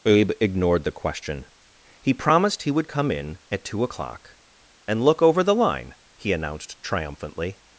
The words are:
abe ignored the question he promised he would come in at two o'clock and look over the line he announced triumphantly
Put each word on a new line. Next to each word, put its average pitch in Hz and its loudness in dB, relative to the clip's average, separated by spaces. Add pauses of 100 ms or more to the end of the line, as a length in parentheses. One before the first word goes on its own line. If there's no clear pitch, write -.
abe 104 6 (100)
ignored 90 2
the - -2
question 76 -6 (560)
he 135 0
promised 170 2
he 147 -2
would 151 -2
come 143 -2
in 76 -6 (140)
at 101 -6
two 104 -4
o'clock - -10 (520)
and 110 0
look 160 4
over 165 4
the 202 2
line 76 -2 (220)
he 101 -4
announced 78 -6
triumphantly 82 -6 (180)